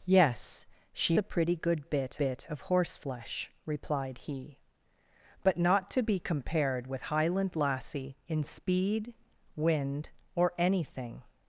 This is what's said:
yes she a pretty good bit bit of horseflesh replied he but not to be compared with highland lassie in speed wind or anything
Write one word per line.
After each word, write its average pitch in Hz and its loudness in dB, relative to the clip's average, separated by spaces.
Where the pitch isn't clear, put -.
yes 175 4
she - 2
a 160 4
pretty 170 0
good 165 -2
bit 135 -2
bit 135 -2
of 151 -6
horseflesh - -2
replied 139 -4
he 135 -8
but 190 4
not 180 2
to 254 2
be 208 0
compared 139 0
with 131 -4
highland 175 0
lassie 135 -2
in 156 0
speed 202 -2
wind 147 0
or 175 2
anything 147 -2